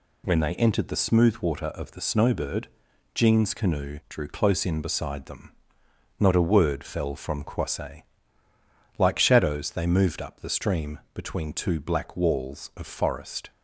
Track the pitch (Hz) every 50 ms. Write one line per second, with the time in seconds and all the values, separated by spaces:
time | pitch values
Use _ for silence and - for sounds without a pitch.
0 | _ _ _ _ - 101 87 80 78 76 87 - 113 117 - - 90 - 90 -
1 | - - 117 113 120 117 104 - - 85 73 - 82 76 - - 78 - - 90
2 | - - - 110 110 127 113 82 73 69 78 110 - - _ _ _ _ _ _
3 | _ _ _ - 117 113 110 110 110 101 - - 110 92 78 73 69 71 73 73
4 | _ _ - - 76 73 - - 113 101 95 - - 92 80 78 73 76 - -
5 | 80 71 71 71 65 - 71 - - - _ _ _ _ _ _ _ _ _ _
6 | _ _ _ _ 107 95 87 90 85 82 104 101 85 73 69 67 - - - 82
7 | 73 71 71 - - - 76 73 69 - - - - - - - 78 69 71 78
8 | _ _ _ _ _ _ _ _ _ _ _ _ _ _ _ _ _ _ _ -
9 | 98 92 90 - - - 127 120 95 76 73 76 78 - - 87 85 87 87 95
10 | 98 87 76 - 78 73 _ _ - - - - - 107 95 82 76 76 76 73
11 | _ _ _ - 87 - - 92 80 78 76 - - 98 85 78 73 - 82 76
12 | 73 - - 87 87 85 76 67 65 65 71 - - - _ - 80 - - -
13 | - 78 65 67 69 - - - - - _ _